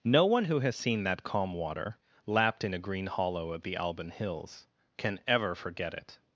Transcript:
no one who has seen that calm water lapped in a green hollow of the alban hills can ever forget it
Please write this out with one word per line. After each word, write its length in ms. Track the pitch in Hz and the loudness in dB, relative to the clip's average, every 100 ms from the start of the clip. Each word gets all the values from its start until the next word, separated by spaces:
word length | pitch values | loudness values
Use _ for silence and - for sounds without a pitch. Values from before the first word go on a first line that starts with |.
no 220 | 110 139 | 6 6
one 200 | 190 240 | 8 4
who 160 | 185 151 | 4 2
has 140 | 127 | 0
seen 280 | - 123 113 | 0 0 2
that 180 | 95 92 | 0 -2
calm 320 | - 107 95 | 0 0 0
water 440 | 87 80 78 - - _ _ | -2 -4 -4 -6 -8 _ _
lapped 380 | - 110 113 - | 0 4 4 2
in 100 | 104 | -4
a 60 | 90 | -2
green 260 | 98 95 | -4 -4
hollow 480 | 95 - 90 90 82 | -2 -2 0 -2 -4
of 80 | 82 | -6
the 160 | 92 87 | -6 -4
alban 320 | 90 87 82 | -4 -4 -10
hills 560 | - 104 80 80 - - _ _ - | -6 -4 -4 -8 -16 -20 _ _ -6
can 220 | 110 101 - | -4 -4 0
ever 260 | 123 101 | 0 0
forget 400 | 90 90 87 85 | -4 -8 -6 -6
it 240 | 82 - - _ | -6 -14 -20 _